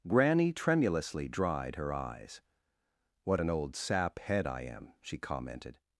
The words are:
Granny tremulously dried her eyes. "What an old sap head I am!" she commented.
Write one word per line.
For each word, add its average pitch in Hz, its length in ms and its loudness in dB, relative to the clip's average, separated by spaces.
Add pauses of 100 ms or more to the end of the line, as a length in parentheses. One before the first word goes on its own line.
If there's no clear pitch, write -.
Granny 151 440 6
tremulously 87 760 2
dried 73 480 -2
her 73 180 -4
eyes. 60 480 -8 (800)
"What 92 180 2
an 85 100 2
old 76 260 -2
sap 92 440 -2
head 101 280 0
I 64 160 -6
am!" 58 400 -12
she - 160 -8
commented. 64 600 -8 (220)